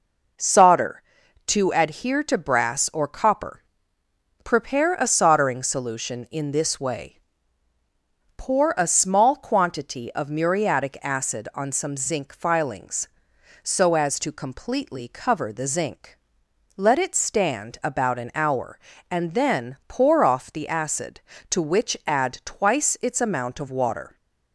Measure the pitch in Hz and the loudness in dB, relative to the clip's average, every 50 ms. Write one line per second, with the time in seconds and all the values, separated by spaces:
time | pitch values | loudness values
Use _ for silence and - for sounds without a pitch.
0 | _ _ _ _ _ _ _ _ - - - 208 185 180 175 143 113 - - - | _ _ _ _ _ _ _ _ -4 2 6 8 10 10 8 6 4 -4 -6 -14
1 | _ _ _ _ _ _ _ _ _ - - 208 196 175 - 160 160 156 156 - | _ _ _ _ _ _ _ _ _ -2 0 2 2 2 4 2 0 0 -2 -8
2 | - 247 269 294 294 - 269 190 147 - 131 120 117 117 123 139 - - - 160 | -6 -2 -2 -2 0 -2 -2 -2 0 2 2 2 2 0 -2 -2 -4 -4 -2 -4
3 | 147 - - - - 220 196 - - - - - _ _ _ _ _ _ _ _ | -6 -6 -4 2 2 2 2 2 -4 -12 -12 -18 _ _ _ _ _ _ _ _
4 | _ _ _ _ _ _ _ _ _ - - 170 - - 269 277 302 349 359 - | _ _ _ _ _ _ _ _ _ 0 0 0 0 0 0 0 2 0 0 0
5 | 254 233 - - 196 165 156 147 143 131 123 123 131 - - 139 123 120 113 113 | 0 0 2 4 6 6 6 6 4 0 0 -2 -4 -4 -4 -4 -4 -4 -6 -6
6 | - - 123 123 120 _ - 160 151 147 139 151 160 - - - 135 127 120 104 | -8 -8 -8 -8 -10 _ -6 -6 -4 -2 -2 0 0 -2 -4 -4 -4 -6 -6 -6
7 | - - _ _ _ _ _ _ _ _ _ _ _ _ _ _ _ _ _ _ | -10 -14 _ _ _ _ _ _ _ _ _ _ _ _ _ _ _ _ _ _
8 | _ _ _ _ _ _ _ - - - 262 269 294 320 320 - 175 165 - - | _ _ _ _ _ _ _ -14 -4 -2 2 2 2 2 2 0 0 2 2 0
9 | - 190 190 196 220 254 294 - - - 233 202 180 175 - 156 139 - - 135 | 2 2 4 4 6 4 4 0 -4 0 2 2 2 2 -2 -8 -10 -10 -10 -10
10 | 117 - - - 143 139 151 156 165 170 185 208 214 196 156 135 135 135 - - | -10 -8 -6 -6 -6 -4 -2 0 0 0 2 2 2 2 0 0 -2 -4 -8 -8
11 | - 143 135 135 127 - - 113 107 - _ 139 139 139 139 - - 143 143 135 | -6 -4 -4 -2 -4 -4 -6 -6 -10 -10 _ -8 -8 -4 -4 -4 -4 -4 -6 -6
12 | 131 - 165 147 139 _ - _ - 170 170 165 156 131 104 87 - - - - | -4 -4 -4 -4 -6 _ -16 _ -2 0 0 0 0 -2 -6 -10 -12 -10 -8 -8
13 | - _ _ _ _ _ _ _ _ - - - _ - - - 190 175 170 156 | -8 _ _ _ _ _ _ _ _ -20 -20 -12 _ -6 0 2 2 4 4 2
14 | 147 143 - - - 156 147 - - 131 123 - - - 254 285 - - - 131 | 2 0 -2 -4 -6 -8 -8 -8 -10 -10 -10 -10 -8 -6 -6 -6 -6 -8 -12 -12
15 | 123 117 - - - - 226 165 131 110 107 117 131 139 135 175 165 123 90 _ | -12 -14 -16 -6 -2 -2 0 0 -2 -6 -6 -6 -6 -4 -2 -2 -2 -4 -6 _
16 | - - _ _ _ _ _ _ _ _ _ _ _ _ _ - 190 214 254 330 | -20 -20 _ _ _ _ _ _ _ _ _ _ _ _ _ 2 4 4 4 4
17 | 381 359 - - - - - 220 190 160 127 101 104 117 - - - 156 131 147 | 0 -2 -2 -4 -4 0 0 0 0 0 0 -4 -8 -12 -12 -8 -8 -4 -2 0
18 | 131 127 123 120 120 123 - 156 156 151 139 120 92 - - _ _ - - - | 0 0 0 -2 -6 -6 -4 0 0 2 0 0 -2 -8 -14 _ _ -20 -20 -20
19 | _ _ 180 175 175 165 160 233 285 277 208 135 117 120 135 _ _ _ - - | _ _ -4 -4 -2 -2 0 0 2 2 0 0 -2 -8 -14 _ _ _ 0 2
20 | 254 285 320 311 226 139 123 135 - - - 160 151 - 165 165 156 151 - - | 4 4 6 6 6 4 4 2 -2 -10 -10 -10 -6 -4 -4 -4 -4 -4 -6 -6
21 | - - - - _ _ - - - _ - 185 160 147 170 208 247 - - - | -8 -10 -12 -20 _ _ -20 -20 -10 _ -2 -2 0 2 0 0 0 0 -8 -6
22 | _ - 147 135 131 127 - - _ - - _ 202 202 233 294 - - - - | _ -2 0 2 0 0 -2 -8 _ -18 -6 _ 2 2 2 2 0 -2 -2 -2
23 | - 247 - - 247 220 175 135 123 123 127 - 147 135 131 127 127 120 104 80 | -4 -4 -2 -2 -2 -2 -2 -4 -4 -6 -6 -8 -10 -6 -2 -2 0 0 -2 -6
24 | 64 - _ _ _ _ _ _ _ _ | -10 -14 _ _ _ _ _ _ _ _